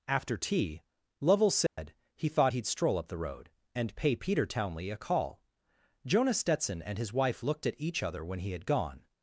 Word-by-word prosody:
After -, -, 0 dB
tea 80 Hz, +1 st, -1 dB, 0.4 s
Lovell 200 Hz, +6 st, +6 dB
said 80 Hz, -, +1 dB, 0.2 s
he 160 Hz, -, -1 dB
thought 135 Hz, -4 st, +4 dB
he'd 125 Hz, -3 st, -3 dB
stroll -, -, +2 dB
up -, -, -5 dB
the -, -, -6 dB
road 70 Hz, -3 st, -7 dB, 0.2 s
and 120 Hz, -3 st, -3 dB
pay 150 Hz, -5 st, +3 dB
Peter 195 Hz, -, 0 dB
Townley 95 Hz, -2 st, -4 dB
a 105 Hz, -, -6 dB
call. -, -, -2 dB, 0.6 s
Jonah 235 Hz, -, +4 dB
Stetson 155 Hz, -, +1 dB
and 105 Hz, +3 st, -6 dB
his 115 Hz, -2 st, -4 dB
wife 130 Hz, -2 st, +1 dB
looked 150 Hz, +1 st, -1 dB
at -, -, -1 dB
each 165 Hz, +3 st, -2 dB
other 85 Hz, -3 st, -4 dB
when 90 Hz, +3 st, -6 dB
he 95 Hz, +1 st, -5 dB
had 85 Hz, -2 st, -8 dB
gone. -, -, -1 dB
120 Hz, 195 wpm, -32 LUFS, -, 0.6 s, Lovell